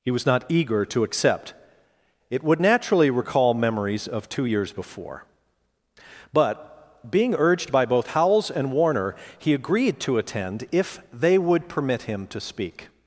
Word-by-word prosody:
He 125 - -2
was 120 -1 -2
not 125 -2 +2
eager 130 -12 +1
to 120 +2 -1
accept; 110 - 0 0.8
it 130 +4 -4
would 160 +2 +3
naturally 195 - +4
recall 125 0 +2
memories 105 -3 -2
of 110 -1 -7
two 135 +4 -3
years 105 -5 -2
before, - - -13 1.1
but 155 -3 -2
being 230 +5 +2
urged 165 0 +2
by 130 -2 +4
both 125 -1 +1
Howells 200 +6 +3
and 135 -4 -3
Warner, 145 -10 +1 0.2
he 155 - +1
agreed 195 - 0
to 130 -4 0
attend 105 +2 -5
if 190 +2 -1
they 170 +10 +4
would 175 -2 +1
permit 140 -8 -3
him 100 -3 -7
to - - -10
speak. - - -9
140 Hz, 155 wpm, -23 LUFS, 120-170 Hz, 1.1 s, naturally